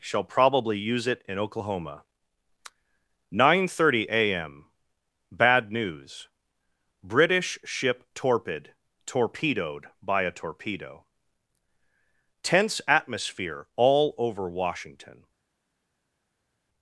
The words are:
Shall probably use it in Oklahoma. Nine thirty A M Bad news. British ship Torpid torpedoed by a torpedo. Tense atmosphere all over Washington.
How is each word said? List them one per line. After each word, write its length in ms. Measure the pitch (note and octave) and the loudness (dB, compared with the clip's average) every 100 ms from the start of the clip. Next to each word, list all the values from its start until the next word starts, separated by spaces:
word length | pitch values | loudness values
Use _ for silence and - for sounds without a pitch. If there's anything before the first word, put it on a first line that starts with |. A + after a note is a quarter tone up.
Shall 200 | - G#2+ | -2 -4
probably 560 | F#2 - C3 C3+ A2+ G#2 | 0 4 6 4 0 -2
use 260 | G#2+ A#2+ | -2 -2
it 160 | A#2 A#2+ - | -2 -4 -4
in 80 | F#2+ | -6
Oklahoma. 680 | G#2 A2+ G#2 F#2+ D#2+ D2 _ _ _ _ _ _ - _ _ _ _ _ _ | -4 -6 -6 -6 -6 -12 _ _ _ _ _ _ -20 _ _ _ _ _ _
Nine 380 | G2+ C3+ F3+ F#3 | 4 4 4 0
thirty 400 | - D#3+ A#2+ G#2 | 2 2 2 0
A 240 | A2+ G#2 | 0 2
M 320 | F#2 D#2 C#2+ - _ _ _ _ _ _ | 0 -6 -14 -20 _ _ _ _ _ _
Bad 400 | F#2+ A#2+ B2+ G#2+ | 4 6 6 2
news. 560 | A2+ G#2 D2 C2+ - - _ _ _ _ _ _ _ | -4 -4 -6 -16 -20 -20 _ _ _ _ _ _ _
British 560 | F#2 A#2+ E3+ F#3 F3+ - | -2 2 4 2 -2 -8
ship 400 | - - C3 B2 _ | -8 -4 -2 -4 _
Torpid 560 | - C3 A#2 - D2+ D2 _ _ _ | -6 0 0 -2 -10 -10 _ _ _
torpedoed 800 | - C3 A2+ - D#3 G#2+ E2 D2 - _ | -6 -2 -2 -2 -2 -2 -4 -8 -16 _
by 220 | G2 G2 | -2 0
a 80 | F2+ | -2
torpedo. 760 | - E2 D#2 A2 F#2 C2+ C#2+ _ _ _ _ _ _ _ _ _ _ _ _ _ _ | -4 -12 -10 -10 -10 -12 -18 _ _ _ _ _ _ _ _ _ _ _ _ _ _
Tense 400 | - F3 G#3+ - - | 2 2 2 -2 2
atmosphere 800 | D3+ - A2+ - - F2 C#2+ D2+ | 2 2 -6 -6 -6 -8 -8 -10
all 400 | - B2+ C#3 D3+ - | 2 4 4 2 0
over 320 | A#2 G2+ F#2 | -4 -2 -6
Washington. 760 | F2 F2+ E2+ - C#2 - - _ _ _ _ _ _ _ _ _ _ _ _ _ _ _ _ | -2 -4 -4 -14 -18 -20 -20 _ _ _ _ _ _ _ _ _ _ _ _ _ _ _ _